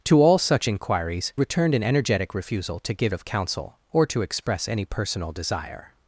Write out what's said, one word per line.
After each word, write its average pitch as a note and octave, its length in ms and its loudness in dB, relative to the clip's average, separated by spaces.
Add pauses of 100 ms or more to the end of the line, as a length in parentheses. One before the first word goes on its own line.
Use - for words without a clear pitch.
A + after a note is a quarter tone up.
To D3+ 160 8
all E3+ 180 8
such - 280 0
inquiries F2+ 680 -2
returned D#3+ 400 2
an A2 80 0
energetic A2 500 0
refusal F#2 460 -4
to - 160 -6
give G#2+ 180 0
of F2 100 -8
counsel - 540 -6 (140)
or D#3+ 140 4
to A#2+ 160 -2
express - 460 -4
any G#2+ 180 -2
personal F2 460 -4
desire. E2 640 -8 (140)